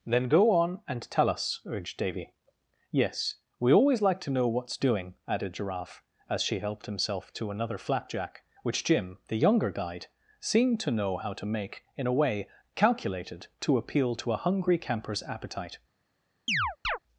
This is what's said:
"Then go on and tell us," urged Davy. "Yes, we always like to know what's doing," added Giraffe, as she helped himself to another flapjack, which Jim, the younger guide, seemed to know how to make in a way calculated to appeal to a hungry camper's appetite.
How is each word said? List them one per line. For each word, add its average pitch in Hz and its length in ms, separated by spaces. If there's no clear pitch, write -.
"Then 123 260
go 190 200
on 175 380
and 123 240
tell 131 180
us," - 380
urged 104 300
Davy. 92 360
"Yes, - 460
we 123 120
always 233 300
like 190 200
to 147 100
know 127 160
what's 120 280
doing," 98 380
added 101 260
Giraffe, 92 480
as 101 140
she - 160
helped 104 300
himself 101 460
to 104 180
another 107 260
flapjack, - 680
which - 220
Jim, 92 320
the 110 100
younger 156 340
guide, 87 360
seemed 240 420
to 135 100
know 98 260
how 101 160
to - 120
make 104 380
in 127 120
a 123 60
way 123 340
calculated 92 760
to 139 160
appeal 123 380
to - 160
a 104 100
hungry 180 360
camper's 127 440
appetite. 113 560